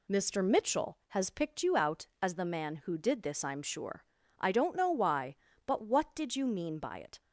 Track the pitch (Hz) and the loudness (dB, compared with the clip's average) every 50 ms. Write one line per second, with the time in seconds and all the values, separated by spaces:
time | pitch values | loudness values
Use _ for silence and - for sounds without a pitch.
0 | _ - 196 202 190 - - 202 190 190 247 415 - - - 170 - - - _ | _ 0 0 0 0 0 0 2 4 6 6 6 4 4 0 0 -2 -2 -6 _
1 | _ _ - 202 190 - _ - 302 294 _ - 349 359 359 214 156 151 160 - | _ _ -2 -2 -2 -2 _ -2 -2 -2 _ -2 0 2 4 4 4 2 0 -2
2 | - _ _ _ - 185 175 180 180 175 170 165 156 151 156 151 - - 170 160 | -10 _ _ _ -4 -2 -2 -2 -2 -2 -2 -2 -2 -4 -6 -6 -4 -6 -6 0
3 | 151 226 285 233 - 147 147 - - 139 139 143 147 - - - 120 104 - - | 0 0 0 0 -2 -6 -4 -4 -4 -4 -6 -4 -6 -6 -6 -6 -6 -8 -8 -12
4 | _ _ _ _ _ _ _ _ - 190 190 233 294 359 - 359 370 359 339 254 | _ _ _ _ _ _ _ _ -2 2 4 4 2 2 2 0 2 2 2 2
5 | 202 170 151 139 131 131 143 _ _ _ _ _ _ - 269 - 220 214 240 285 | 2 2 2 0 -2 -6 -10 _ _ _ _ _ _ -2 -2 -2 0 2 2 2
6 | 311 - _ - 311 247 - 269 269 254 220 185 170 165 156 156 143 120 90 87 | 2 0 _ -6 -6 -4 -2 -2 0 0 0 -2 -2 -4 -4 -6 -6 -8 -10 -10
7 | 69 - - - _ _ | -14 -16 -18 -20 _ _